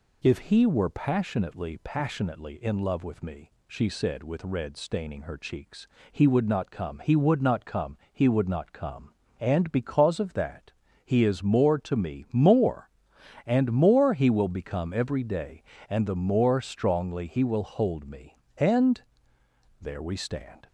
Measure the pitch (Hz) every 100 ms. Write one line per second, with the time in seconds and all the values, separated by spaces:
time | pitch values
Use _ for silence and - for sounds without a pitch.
0 | _ _ 131 120 - 214 240 131 90 -
1 | - 180 185 123 85 82 85 78 - -
2 | 147 - 95 80 76 76 113 101 98 90
3 | 87 76 82 71 78 _ _ - 107 -
4 | 98 67 76 82 95 92 73 71 - 95
5 | 78 71 80 76 - 71 - - - _
6 | - - 147 123 107 101 92 - 87 73
7 | - 156 143 156 131 113 - 104 71 71
8 | _ _ 135 110 92 85 73 - 73 62
9 | - _ _ _ 117 147 165 139 - -
10 | 151 170 196 - 76 - _ _ _ _
11 | _ 123 107 90 101 117 147 151 - 127
12 | 85 71 - 120 156 247 190 - - _
13 | _ _ - - - 123 127 120 175 254
14 | 277 160 131 107 98 92 - 95 85 101
15 | 123 139 117 92 76 82 _ - - 107
16 | 104 90 92 101 123 131 - - 104 87
17 | 90 87 87 123 127 110 92 - 104 78
18 | 71 69 - _ _ - 160 240 254 240
19 | _ _ _ _ _ _ _ _ 80 71
20 | 78 95 - 85 71 - -